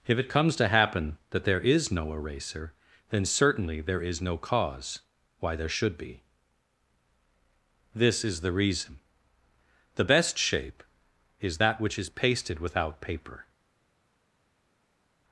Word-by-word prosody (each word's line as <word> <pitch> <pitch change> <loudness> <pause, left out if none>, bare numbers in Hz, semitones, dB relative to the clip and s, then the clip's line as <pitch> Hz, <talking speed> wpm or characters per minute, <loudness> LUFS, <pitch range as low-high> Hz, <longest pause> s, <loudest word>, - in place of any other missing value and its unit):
If 120 -2 +3
it 130 0 -1
comes 150 +2 +3
to 120 - +3
happen 100 -8 +3
that - - -3
there 95 -2 +3
is 145 +2 +3
no 80 -4 -3
eraser 75 +1 -9 0.4
then 105 -3 0
certainly 95 - +2
there 90 +2 -3
is 85 -1 -4
no 90 -2 -3
cause - - -3 0.4
why 80 - -2
there 80 0 -5
should 80 - -1
be. 60 0 -14 1.7
This 115 -2 +3
is 100 -8 -2
the 90 +1 -2
reason. 95 -2 -1 1.0
The - - +1
best - - +5
shape - - 0 0.6
is 90 -5 -4
that 110 +4 +3
which 105 -1 -2
is 90 -5 -6
pasted 120 -4 0
without 80 -2 -3
paper. - - -10
95 Hz, 135 wpm, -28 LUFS, 80-110 Hz, 1.7 s, best